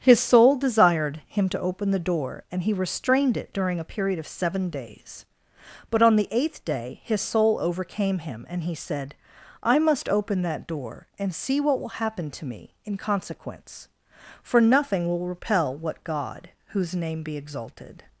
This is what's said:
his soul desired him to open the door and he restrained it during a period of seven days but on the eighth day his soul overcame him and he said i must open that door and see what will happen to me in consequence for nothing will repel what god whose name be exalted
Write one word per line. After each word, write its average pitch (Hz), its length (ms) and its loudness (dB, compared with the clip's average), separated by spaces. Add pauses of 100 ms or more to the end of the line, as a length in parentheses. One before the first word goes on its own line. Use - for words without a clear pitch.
his 240 160 10
soul 247 360 6
desired 175 720 2
him 196 220 0
to 175 100 -4
open 190 320 -2
the 196 80 0
door 165 520 -4
and 190 120 -4
he 208 100 0
restrained 247 640 0
it - 160 -8
during 185 260 -2
a - 140 -10
period 196 240 -2
of 160 100 -8
seven 180 440 -4
days - 560 -12 (640)
but 214 100 2
on 226 140 8
the 214 160 4
eighth 269 340 -2
day 127 380 -4
his 214 180 -2
soul 220 400 2
overcame 185 560 -2
him 135 320 -8
and 170 140 -4
he 170 100 -4
said 143 400 -6 (480)
i 247 160 2
must 311 320 2
open 208 320 0
that 160 240 -4
door 131 400 -8 (140)
and 196 160 -4
see 269 240 -2
what 285 200 0
will - 220 -8
happen 220 300 -4
to - 160 -10
me 110 260 -10 (100)
in 202 140 -6
consequence - 920 -6 (520)
for - 180 2
nothing 226 480 4
will 175 200 -2
repel 175 500 -2
what 160 260 -8
god 131 460 -6 (200)
whose 180 260 -2
name 160 260 -4
be 151 160 -6
exalted 139 680 -12 (160)